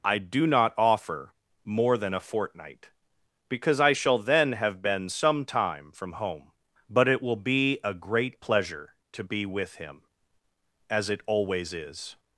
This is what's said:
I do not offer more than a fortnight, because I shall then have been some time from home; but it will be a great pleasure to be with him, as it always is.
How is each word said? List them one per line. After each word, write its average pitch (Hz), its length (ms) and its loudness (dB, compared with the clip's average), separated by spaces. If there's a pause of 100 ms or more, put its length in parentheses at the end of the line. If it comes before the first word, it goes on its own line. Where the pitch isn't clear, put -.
I 101 140 2
do 101 300 0
not 123 300 4
offer 107 560 0 (300)
more 117 340 2
than 101 160 -2
a 95 60 -2
fortnight, 87 720 -8 (600)
because 135 300 0
I 143 140 6
shall 127 240 2
then 135 360 2
have 101 280 -2
been 98 280 -2
some 151 360 0
time 78 460 -4
from 90 220 -12
home; 85 380 -8 (380)
but 123 200 4
it 131 120 2
will 120 160 -2
be 135 460 -2
a 101 120 -4
great 113 480 -4
pleasure 87 540 -2 (180)
to 110 120 -10
be 104 240 -6
with 95 300 -6
him, 73 260 -14 (880)
as 107 200 -2
it 101 160 -2
always 95 480 -2
is. 76 420 -12 (220)